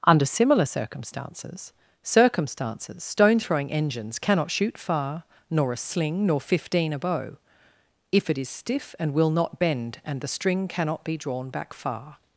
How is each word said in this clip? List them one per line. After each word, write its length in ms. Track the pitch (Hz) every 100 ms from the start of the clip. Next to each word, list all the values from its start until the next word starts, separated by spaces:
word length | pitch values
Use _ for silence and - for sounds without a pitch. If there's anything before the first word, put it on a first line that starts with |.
| -
Under 180 | 156
similar 400 | 139 - 247 269
circumstances 1080 | 139 131 117 120 120 - - - - - - _ _ _
circumstances 1000 | - 220 247 - 143 - 120 110 - 180
stone 340 | - - 208 226
throwing 320 | - 156 139
engines 480 | 156 151 120 107 -
cannot 320 | - 185 156
shoot 280 | - 208 -
far, 460 | - 160 139 160 - _ _
nor 240 | 160 131
a 40 | 120
sling, 480 | - 175 156 175 208
nor 140 | 143
fifteen 540 | - 170 - 175 160
a 60 | 143
bow, 360 | 180 156 110 131 _ _ _ _ _ _ _
if 200 | 196 -
it 80 | 135
is 100 | 131
stiff 480 | - - 269 - -
and 160 | 160
will 160 | 143 160
not 300 | 160 170 -
bend, 420 | 175 135 117 -
and 160 | - 139
the 80 | 113
string 400 | - 190 185 185
cannot 360 | - 156 160
be 140 | - 160
drawn 320 | 147 127 131
back 240 | 147 -
far. 440 | - 139 113 143 143 _